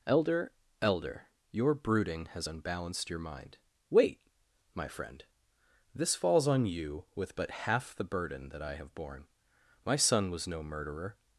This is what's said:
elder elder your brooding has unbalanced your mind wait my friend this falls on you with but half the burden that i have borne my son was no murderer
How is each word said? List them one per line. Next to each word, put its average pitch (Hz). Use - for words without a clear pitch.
elder 156
elder 87
your 127
brooding 101
has -
unbalanced 87
your 82
mind 78
wait 226
my 78
friend -
this -
falls 170
on 131
you 80
with 95
but 90
half -
the 104
burden 69
that 73
i 73
have 73
borne 73
my 120
son 104
was 87
no 82
murderer 76